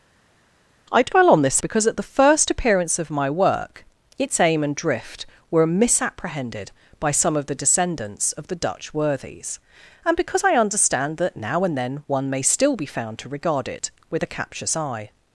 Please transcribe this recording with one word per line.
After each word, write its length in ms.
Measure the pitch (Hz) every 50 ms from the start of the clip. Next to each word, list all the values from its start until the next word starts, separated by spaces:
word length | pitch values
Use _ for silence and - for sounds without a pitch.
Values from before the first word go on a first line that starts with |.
| _ _ _ _ _ _ _ _ _ _ _ _ _ _ _ _ _ _
I 120 | - 226
dwell 260 | 262 - - 381 370 349
on 140 | 240 160
this 180 | 139 135 - -
because, 260 | - 165 - 220 208
at 100 | 220 -
the 60 | - 196
first 480 | - - - 269 285 311 294 - -
appearance 480 | 339 - - 247 202 185 175 160 - -
of 100 | 160 147
my 220 | 156 147 139 139
work, 560 | 147 175 190 156 110 113 104 - _ - - _ _ _ _ _ _ -
its 200 | 269 269 - -
aim 240 | 185 165 160 156 147
and 120 | 143 143
drift 500 | - - 160 127 110 - - - - - - - _ _ _
were 160 | - 160 160
misapprehended 1040 | 165 170 190 240 240 - - 262 - _ - - 175 147 151 127 117 104 107 95 - - _ _ _ - _
by 120 | - 151
some 240 | 143 - - 175 151
of 120 | 147 139
the 80 | - 143
descendants 800 | - 143 - - - 180 180 170 135 110 104 101 - - - -
of 140 | - 151
the 80 | - 185
Dutch 380 | 170 - 113 - - - - -
worthies, 680 | 151 151 151 143 127 - - - - - - - - _ _ _ - - - - _ _
and 100 | 339 339
because 280 | 359 339 - - 370 -
I 140 | 392 349
understand 600 | 254 220 202 202 202 - - 160 127 139 147 160
that 180 | 156 175 180 _
now 280 | 143 117 107 139 170 190
and 120 | 185 156
then 280 | 131 123 123 135 147 -
one 240 | - 139 135 135 135
may 140 | 135 135 135
still 320 | - - - - 294 277
be 100 | 202 147
found 320 | - - 135 117 110 110 -
to 100 | - 127
regard 380 | 139 147 - 175 151 135 117
it 220 | 107 87 - - - _ _ _ _
with 120 | - 160 170
a 40 |
captious 500 | - - - - _ - - 117 - -
eye. 320 | 165 156 139 120 110 107 - _ _ _ _